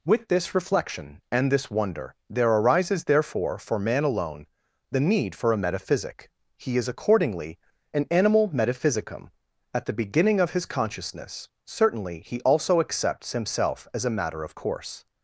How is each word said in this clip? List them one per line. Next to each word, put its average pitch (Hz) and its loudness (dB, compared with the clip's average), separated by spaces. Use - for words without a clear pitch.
With 226 2
this 180 0
reflection 87 -2
and 127 2
this 135 0
wonder 92 -4
there 117 0
arises 143 2
therefore 104 0
for - -2
man 113 0
alone, 85 -4
the 131 0
need 143 2
for 117 0
a 110 2
metaphysic; 95 -2
he 123 -6
is 120 0
accordingly 117 0
an 147 0
animal 208 4
metaphysicum. 117 -2
At 135 -2
the 120 -4
beginning 147 2
of 175 0
his 180 -2
consciousness - -6
certainly 95 0
he 120 -8
also 160 4
accepts - -2
himself 107 -2
as 113 -4
a 117 0
matter 82 -4
of 78 -10
course. - -6